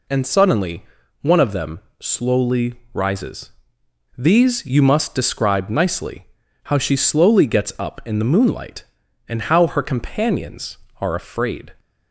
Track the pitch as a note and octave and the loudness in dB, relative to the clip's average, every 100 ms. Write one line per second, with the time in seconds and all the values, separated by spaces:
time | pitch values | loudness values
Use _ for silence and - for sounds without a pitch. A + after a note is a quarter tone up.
0 | _ C3+ C3 G3 F#3+ A2 F#2 E2+ - _ | _ -4 0 2 4 4 -2 -6 -14 _
1 | _ _ C#3+ F3 A#2+ G2+ D#2 - _ _ | _ _ 0 2 2 0 -6 -10 _ _
2 | - - A#2+ B2+ B2 B2 A#2+ A#2+ - F#2+ | -8 -4 0 2 2 0 -2 -6 -10 -4
3 | F#2+ G2 C#2+ - - _ _ _ _ _ | -2 -2 -8 -12 -18 _ _ _ _ _
4 | _ - C3 A3 B3+ A#3+ B2 C#3 C3+ D3+ | _ -2 4 4 4 0 0 4 4 4
5 | - - B2 - G#2+ G2 G2 A#2+ F3+ - | 0 -4 -4 0 0 0 -2 -2 -2 -2
6 | C#2+ - - _ _ _ - C#3+ - C#3 | -8 -10 -20 _ _ _ -2 -2 0 0
7 | - D3+ F#3 A3 C3 G#2+ - - F2 - | 0 4 4 6 4 0 -2 -8 -8 -8
8 | - G#2+ A2 E3+ B3 B1 - - _ _ | -4 -2 2 2 2 -2 -10 -16 _ _
9 | _ _ - A2+ - E3 E3+ D3 - B2+ | _ _ -10 -8 0 2 2 0 -2 -4
10 | - - A#3 D3+ D#2 - - - - _ | -4 -4 -2 -2 -6 -12 -16 -16 -20 _
11 | F#2+ E2+ - - A#2+ D#2+ - - _ _ | -4 -4 -6 -4 -4 -4 -12 -20 _ _
12 | _ | _